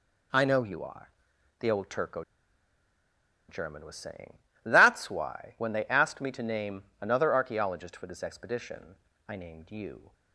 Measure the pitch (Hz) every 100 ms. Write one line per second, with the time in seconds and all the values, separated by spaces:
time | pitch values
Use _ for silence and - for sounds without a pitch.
0 | _ _ _ 131 135 135 110 80 65 -
1 | - _ _ _ _ _ 117 101 95 -
2 | 85 - 82 _ _ _ _ _ _ _
3 | _ _ _ _ - - 80 76 78 -
4 | - - - - _ _ 110 143 226 233
5 | - 92 71 - - - 113 107 - 131
6 | 156 - 139 123 113 110 104 98 - _
7 | 104 123 156 131 127 107 101 87 85 -
8 | 90 90 85 - 95 120 - - 80 95
9 | _ _ - 101 87 80 82 107 92 60
10 | - _ _